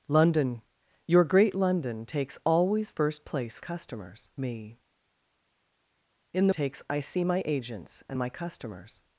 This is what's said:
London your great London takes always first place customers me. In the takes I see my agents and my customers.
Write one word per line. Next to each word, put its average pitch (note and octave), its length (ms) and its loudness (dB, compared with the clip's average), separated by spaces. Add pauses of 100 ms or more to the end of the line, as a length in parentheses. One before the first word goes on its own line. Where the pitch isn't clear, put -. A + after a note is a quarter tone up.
London D3 540 4 (500)
your F3 140 8
great F#3+ 280 4
London D#3 520 0
takes C#3 400 -4
always F#3+ 440 2
first D3+ 360 -2
place B2 400 -6
customers G#2 800 -12
me. A#2 400 -6 (1500)
In F#3+ 140 4
the F#3+ 40 6
takes C#3+ 380 -2
I D3 120 0
see F3+ 220 -2
my F3+ 220 0
agents B2 640 -6
and C3 100 -4
my B2 140 -2
customers. G#2+ 720 -10 (160)